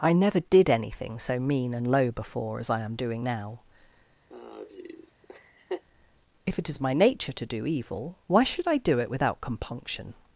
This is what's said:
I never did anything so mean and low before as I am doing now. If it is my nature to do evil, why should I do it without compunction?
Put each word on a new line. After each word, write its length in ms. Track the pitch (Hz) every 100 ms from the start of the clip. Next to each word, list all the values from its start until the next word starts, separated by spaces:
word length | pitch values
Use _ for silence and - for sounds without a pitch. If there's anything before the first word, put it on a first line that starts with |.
I 120 | 165
never 260 | 175 202 190
did 300 | - 185 180
anything 500 | 117 110 - 113 113
so 200 | - 127
mean 340 | 131 139 123
and 160 | 120 120
low 180 | 135 123
before 480 | 113 - 123 110 113
as 100 | 117
I 120 | 113
am 140 | 110
doing 300 | 117 123 113
now. 360 | 123 117 104 113 _ _ - _ _ _ _ 87 117 110 104 98 - 50 - _ _ - _ _ _ 180 _ _ _ _ _ _
If 140 | - 185
it 100 | 170
is 100 | -
my 140 | 131
nature 400 | 135 220 - -
to 120 | -
do 200 | 110 113
evil, 500 | 123 156 - 95 143 180 -
why 180 | 190
should 220 | 254 - 349
I 100 | 302
do 220 | - 123
it 120 | 123
without 300 | 127 135 -
compunction? 760 | - 113 - 123 - - 107 - _